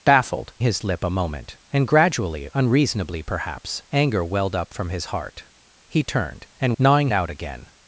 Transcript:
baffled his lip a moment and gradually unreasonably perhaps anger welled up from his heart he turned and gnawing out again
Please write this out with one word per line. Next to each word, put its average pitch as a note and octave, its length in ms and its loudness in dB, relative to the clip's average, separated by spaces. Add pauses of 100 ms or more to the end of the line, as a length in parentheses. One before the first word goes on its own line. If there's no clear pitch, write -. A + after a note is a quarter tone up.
baffled - 540 2
his B2 260 0
lip F#2+ 200 -2
a F2+ 60 0
moment E2 480 -4 (160)
and C#3 140 2
gradually G2+ 640 2
unreasonably A#2 680 2
perhaps - 680 -8
anger C#3 320 2
welled F#2+ 320 -2
up E2+ 180 -4
from F2+ 160 -6
his F2+ 160 -6
heart - 380 -8 (440)
he D#3 160 0
turned - 440 -4 (140)
and B2 160 0
gnawing C#3 340 4
out F2+ 160 0
again C#2+ 380 -10 (200)